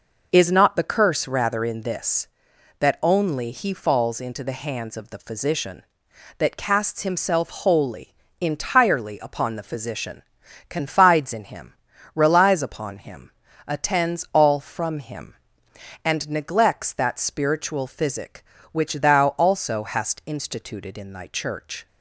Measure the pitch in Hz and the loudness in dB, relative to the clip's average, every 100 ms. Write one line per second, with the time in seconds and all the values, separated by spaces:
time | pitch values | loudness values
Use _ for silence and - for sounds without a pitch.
0 | _ _ _ 180 175 185 196 - 160 - | _ _ _ 4 6 6 4 2 -4 2
1 | 202 151 - 131 117 117 117 113 113 107 | 2 2 -2 0 0 0 -4 -4 -6 -6
2 | - - - _ _ _ _ _ 143 - | -6 -6 -8 _ _ _ _ _ 0 2
3 | 165 196 202 135 120 - 196 190 160 131 | 2 2 2 -2 -6 -6 -6 -4 0 2
4 | 117 113 127 120 127 123 147 123 113 113 | 0 -4 -8 -6 -8 -6 -6 -6 -8 -10
5 | 104 104 - 110 139 156 - 85 _ _ | -12 -16 -10 -4 -2 -2 -4 -12 _ _
6 | _ _ - - 156 - - 202 214 - | _ _ -20 -2 -2 -2 -2 -2 -2 -6
7 | 190 180 - 170 170 - 202 165 135 98 | -6 -4 0 -2 -2 -2 2 2 2 -6
8 | - _ _ _ 175 151 - 262 233 143 | -16 _ _ _ -4 -4 2 2 4 0
9 | 107 104 123 - 131 110 - 120 113 107 | -2 -10 -12 -4 -4 -4 -8 -8 -6 -8
10 | - - _ _ _ - _ 175 139 - | -10 -12 _ _ _ -20 _ -8 -2 6
11 | 185 170 131 110 98 95 62 _ _ _ | 6 6 0 -10 -12 -16 -18 _ _ _
12 | - - 156 175 196 185 135 - 107 98 | -12 2 6 8 6 4 -2 -8 -10 -10
13 | - 80 60 _ _ - - 147 - 185 | -16 -18 -20 _ _ -20 -10 -6 -2 -2
14 | 170 170 - 156 151 143 - - 165 151 | -2 -4 0 6 6 4 -4 -6 -4 -6
15 | 123 95 57 _ _ _ _ - - - | -10 -14 -14 _ _ _ _ -20 -20 -6
16 | 160 160 147 151 143 190 220 - - - | -2 -2 0 -4 0 4 4 2 -8 -2
17 | 127 - - - 139 151 - 147 131 - | -2 -2 -8 -2 -2 -2 -4 -6 -6 -4
18 | 147 123 90 - _ - - 160 151 147 | -4 -4 -12 -16 _ -20 -8 -4 -2 2
19 | 147 143 143 - 175 196 - 110 107 - | 6 6 6 4 2 2 -2 -4 -2 -4
20 | 104 - - 151 - 117 - 104 95 101 | -4 -8 -8 -8 -6 -10 -10 -10 -10 -12
21 | 98 95 90 - 127 92 _ - - _ | -14 -14 -10 -8 -6 -8 _ -16 -16 _